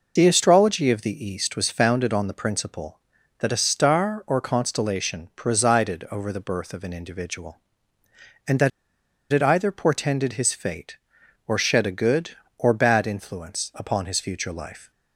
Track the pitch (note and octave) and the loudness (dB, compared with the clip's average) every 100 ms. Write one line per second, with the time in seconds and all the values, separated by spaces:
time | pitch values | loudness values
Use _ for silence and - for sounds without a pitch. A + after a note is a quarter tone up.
0 | _ - F3 - - F3+ G#3 G#3 C#3 A2 | _ 4 6 6 6 8 6 2 0 2
1 | G#2+ G2 G#2 F#2+ - - G2 - A#2 B2 | -2 -6 -8 -6 -6 -4 -6 2 2 4
2 | B2 G#2+ G2+ - A2 G2+ - - D#2 _ | 0 0 -2 -4 -4 -4 -8 -10 -12 _
3 | _ _ _ _ A#2+ A#2+ - - C#3+ D#3+ | _ _ _ _ -4 -2 -2 2 2 2
4 | G3+ G#3+ - C3 - B2 B2 - G#2+ F#2+ | -2 -8 -4 -4 0 -2 -2 -4 -4 -4
5 | - F2 E2+ - A#2+ A2 A#2+ A#2 G#2 F2 | -6 -8 -16 -6 -2 2 4 4 2 -6
6 | - G#2 G2+ G2 F2+ F2+ - F#2 F#2 F2 | -8 -8 -6 -8 -6 -6 -6 -10 -10 -10
7 | F2 F2+ F2 - E2 - _ _ _ _ | -10 -10 -10 -10 -14 -18 _ _ _ _
8 | _ _ - _ - C3+ C#3 _ _ _ | _ _ -20 _ -2 2 2 _ _ _
9 | _ _ _ C#3+ C#3 F3 G3+ - E3 C#3+ | _ _ _ 2 4 2 0 0 0 0
10 | D3 C#3 C3+ A#2+ B2 - G2 E2 - - | -2 -2 -2 -2 -4 -2 -6 -8 -14 -20
11 | _ _ _ _ - G#2+ - B2 G#2 F#2 | _ _ _ _ -4 -2 2 2 2 0
12 | A2+ D3 E3+ - _ _ A#2+ A2 A#2+ A2+ | 0 0 -4 -18 _ _ 2 4 4 4
13 | G#2+ G2+ - F#2+ E2 - - - - G#2 | 2 -8 -10 -12 -10 -10 -10 -12 -4 -4
14 | F#2 F#2 - F2+ - E2 C#2+ - - _ | -2 -6 -6 -8 -8 -10 -12 -16 -20 _
15 | _ | _